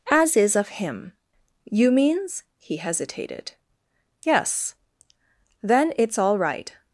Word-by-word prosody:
"As 315 +2 +5
is 205 -1 +4
of 205 0 +1
him, 185 -1 -9 0.5
you 230 +3 +3
means?" 325 +8 +1
He - - -8
hesitated. - - -6 0.7
"Yes. 320 -1 +1 0.9
Then 260 +8 +3
it's 230 -1 0
all 200 +1 +2
right." 180 - -4
230 Hz, 115 wpm, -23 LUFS, 205-305 Hz, 0.9 s, As